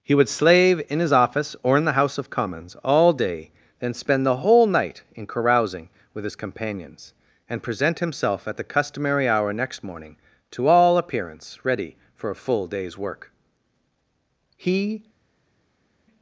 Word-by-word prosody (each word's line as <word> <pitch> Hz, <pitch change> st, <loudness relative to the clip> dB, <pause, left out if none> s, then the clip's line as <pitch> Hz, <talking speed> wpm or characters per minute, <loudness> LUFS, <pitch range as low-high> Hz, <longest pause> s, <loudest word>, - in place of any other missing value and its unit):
He 145 Hz, -, +2 dB
would 140 Hz, -5 st, +5 dB
slave 180 Hz, +1 st, +5 dB
in 145 Hz, +3 st, -2 dB
his 170 Hz, -4 st, +1 dB
office 130 Hz, +4 st, +2 dB
or 130 Hz, +2 st, +4 dB
in 150 Hz, -, +1 dB
the 155 Hz, -3 st, +1 dB
House 140 Hz, 0 st, +1 dB
of 140 Hz, -1 st, -7 dB
Commons 90 Hz, -8 st, -6 dB
all 160 Hz, +6 st, +5 dB
day, 85 Hz, -, -5 dB, 0.3 s
then 120 Hz, 0 st, -4 dB
spend 135 Hz, +2 st, 0 dB
the 130 Hz, -1 st, +2 dB
whole 230 Hz, -, +6 dB
night 190 Hz, -6 st, -1 dB
in 110 Hz, -3 st, -13 dB
carousing 115 Hz, -8 st, 0 dB, 0.2 s
with 105 Hz, -, -10 dB
his 105 Hz, -, -7 dB
companions, 105 Hz, -2 st, -10 dB, 0.4 s
and -, -, -7 dB
present 155 Hz, +3 st, -1 dB
himself 140 Hz, -, -3 dB
at 110 Hz, -, -7 dB
the -, -, -6 dB
customary 145 Hz, -1 st, -1 dB
hour 105 Hz, -3 st, +1 dB
next 125 Hz, +5 st, -6 dB
morning 80 Hz, -5 st, -14 dB, 0.3 s
to 125 Hz, -, -3 dB
all 175 Hz, 0 st, +7 dB
appearance 85 Hz, -, -6 dB
ready -, -, -3 dB, 0.2 s
for -, -, -7 dB
a -, -, -6 dB
full -, -, -3 dB
day's 95 Hz, -4 st, -8 dB
work. -, -, -9 dB, 1.3 s
He 200 Hz, +4 st, -2 dB
130 Hz, 160 wpm, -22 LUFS, 105-155 Hz, 1.3 s, all